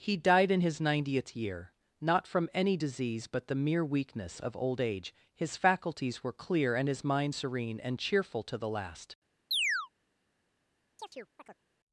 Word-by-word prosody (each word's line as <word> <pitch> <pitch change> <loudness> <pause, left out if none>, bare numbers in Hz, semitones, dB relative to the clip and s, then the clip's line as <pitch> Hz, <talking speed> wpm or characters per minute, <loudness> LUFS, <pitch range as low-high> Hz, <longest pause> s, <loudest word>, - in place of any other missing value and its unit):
He 205 -2 0
died 185 +3 +7
in 190 -2 +4
his 165 -3 +1
ninetieth 145 -5 0
year; 95 -6 -7 0.3
not 165 +4 +3
from 175 -3 0
any 185 0 +3
disease, 125 -7 -3
but 125 +2 -5
the 140 - -2
mere 155 +5 +2
weakness 135 - -4
of - - -6
old 130 +1 -2
age. 100 -8 -2 0.2
His 165 -2 -5
faculties 170 -9 +2
were 125 -2 -7
clear, 140 -10 +2
and 135 +3 +1
his 135 0 -2
mind 145 0 +1
serene 125 -5 -4
and 125 +2 -4
cheerful 190 - 0
to - - -7
the 110 - -6
last. 100 -6 -7
140 Hz, 150 wpm, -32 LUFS, 120-165 Hz, 0.3 s, died